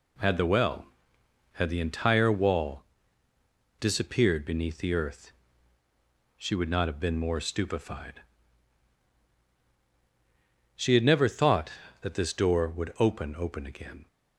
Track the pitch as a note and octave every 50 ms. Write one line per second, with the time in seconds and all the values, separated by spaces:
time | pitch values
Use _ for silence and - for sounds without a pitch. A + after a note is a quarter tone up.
0 | _ _ _ - - G2 F#2 F2 F2+ E2+ F#2+ A#2 B2 D#2+ - - - - _ _
1 | _ _ _ _ _ _ _ _ _ _ _ - F#2 E2 F2 E2+ E2 D#2+ - -
2 | - A#2 A2+ A2 A2+ A2+ G#2+ F#2+ G2 G2 F#2 E2+ D#2 D2 C#2 - _ _ _ _
3 | _ _ _ _ _ _ _ _ _ _ _ _ _ _ _ _ - G#2+ - -
4 | G#2+ - - - B2 G2 E2+ D2+ D2 E2+ E2 D#2+ E2 E2 D#2+ - - F2+ F2 E2+
5 | D#2 C#2+ - - - - _ _ _ _ _ _ _ _ _ _ _ _ _ _
6 | _ _ _ _ _ _ _ _ - - G#2+ F2+ F2 D#2+ F2 F2+ F2 E2 D2+ C#2+
7 | E2+ E2+ E2 E2 D#2+ E2 E2 D#2 - - - - F#2+ F2 - D2+ - - D#2 C2+
8 | - - - - - _ _ _ _ _ _ _ _ _ _ _ _ _ _ _
9 | _ _ _ _ _ _ _ _ _ _ _ _ _ _ _ _ _ _ _ _
10 | _ _ _ _ _ _ _ _ _ _ _ _ _ _ _ - - - B2+ A#2
11 | A2+ C#3 D#3+ D3 C#3+ A2+ - - C#3+ D3 A#2 E2 D#2+ - - - - - - _
12 | - F#2+ - - F2+ - - - G2+ F2+ F2 E2+ E2 E2 E2 E2 E2+ - - -
13 | A2+ A2 G#2+ - D#2 D2 D#2 E2 F2 E2 - D2 C#2+ C#2 C#2 - D#2 - - -
14 | - _ _ _ _ _ _